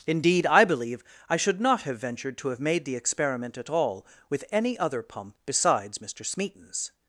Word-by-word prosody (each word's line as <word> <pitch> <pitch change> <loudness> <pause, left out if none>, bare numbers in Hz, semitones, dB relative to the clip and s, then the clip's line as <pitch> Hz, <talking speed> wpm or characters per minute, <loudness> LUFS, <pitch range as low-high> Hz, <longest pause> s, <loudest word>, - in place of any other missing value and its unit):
Indeed, 170 +2 +3
I - - +9
believe 125 - -3 0.3
I 165 - +3
should 195 +4 +1
not 255 -1 +3
have 135 -6 -6
ventured 125 +1 -7
to 140 - -4
have 125 0 -6
made 160 +3 0
the 135 -3 -4
experiment 125 -2 -2
at 120 - -10
all 155 - -1 0.2
with 140 - -4
any 235 +3 0
other 145 - -2
pump 100 -1 -14
besides 120 - +2
Mister 110 0 -11
Smeaton's. 195 - -5
140 Hz, 185 wpm, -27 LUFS, 120-170 Hz, 0.3 s, I